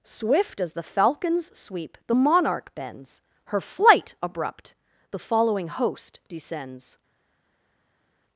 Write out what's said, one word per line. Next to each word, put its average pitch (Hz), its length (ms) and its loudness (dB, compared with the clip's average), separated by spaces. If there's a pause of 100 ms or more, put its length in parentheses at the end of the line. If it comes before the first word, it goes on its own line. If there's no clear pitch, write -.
Swift 277 560 0
as 175 140 -4
the 165 100 -8
falcon's 330 720 0
sweep, 175 400 -10 (100)
the 240 80 2
monarch 262 640 2
bends 131 480 -12 (220)
Her 202 160 -2
flight - 600 4
abrupt; - 540 -8 (360)
the 180 80 -6
following 220 500 0
host 170 580 -4
descends. 139 720 -10 (1400)